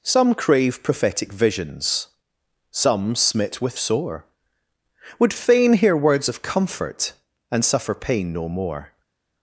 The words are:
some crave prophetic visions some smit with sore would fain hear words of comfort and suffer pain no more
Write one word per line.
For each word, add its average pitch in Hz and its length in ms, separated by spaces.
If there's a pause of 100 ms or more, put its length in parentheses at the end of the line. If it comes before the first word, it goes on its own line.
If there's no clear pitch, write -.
some 254 300
crave 131 480
prophetic - 500
visions 95 760 (640)
some 110 440
smit - 460
with 123 160
sore 110 480 (920)
would 233 140
fain 247 400
hear 196 220
words 143 320
of - 140
comfort - 720 (380)
and 117 120
suffer 117 320
pain 95 380
no 82 160
more 85 460 (480)